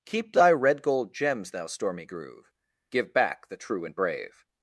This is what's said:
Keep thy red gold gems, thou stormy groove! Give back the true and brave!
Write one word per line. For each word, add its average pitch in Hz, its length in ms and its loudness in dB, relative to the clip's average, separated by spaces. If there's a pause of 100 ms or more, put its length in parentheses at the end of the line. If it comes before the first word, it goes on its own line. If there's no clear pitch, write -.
Keep 220 280 -6
thy 175 180 8
red 143 300 4
gold 135 320 -2
gems, 135 380 -4
thou 87 160 -8
stormy 90 380 -6
groove! 73 460 -14 (380)
Give 123 240 -2
back 110 340 0
the 95 100 -14
true 90 280 -6
and 78 120 -12
brave! 76 500 -4 (180)